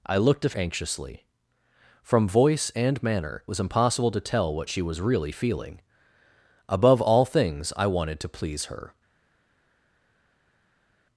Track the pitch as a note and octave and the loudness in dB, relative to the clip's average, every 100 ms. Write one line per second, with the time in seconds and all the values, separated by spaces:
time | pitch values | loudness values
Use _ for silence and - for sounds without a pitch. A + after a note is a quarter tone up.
0 | - G2 A#2 C#3 - G#2 F2 - E2+ - | 0 2 4 2 -2 -4 -6 -6 -8 -8
1 | C2+ - _ _ _ _ _ _ _ _ | -10 -16 _ _ _ _ _ _ _ _
2 | - A#2+ G#2 G#2+ C#3+ D#3 - A2+ B2 C#3+ | 2 2 4 4 4 2 -4 -2 -2 0
3 | A2+ G#2+ D2+ A1 - G2+ F#2+ A#2+ A#2+ - | -2 -2 -4 -10 -8 -4 0 2 2 2
4 | A#2+ G#2+ - A#2+ E2+ D2+ D2+ - E2+ D#2+ | -2 -2 -2 -2 -2 -4 -6 -6 -4 -2
5 | G2+ A#2+ D2+ - A#2+ E2 C#2 E2+ _ _ | 0 0 -2 -4 -4 -2 -8 -16 _ _
6 | _ _ _ _ _ _ - G2 B2 B2+ | _ _ _ _ _ _ -6 4 6 6
7 | A2+ A2+ C3 D#3+ F#2+ D#2 D#2 - G2+ F2+ | 6 4 4 2 0 -2 -8 -2 0 0
8 | D#2 D#2 F2 - D#2+ D2 - G#1+ - _ | -2 -6 -10 -8 -8 -6 -10 -12 -14 _
9 | _ _ _ _ _ _ _ _ _ _ | _ _ _ _ _ _ _ _ _ _
10 | _ _ _ _ _ _ _ _ _ _ | _ _ _ _ _ _ _ _ _ _
11 | _ | _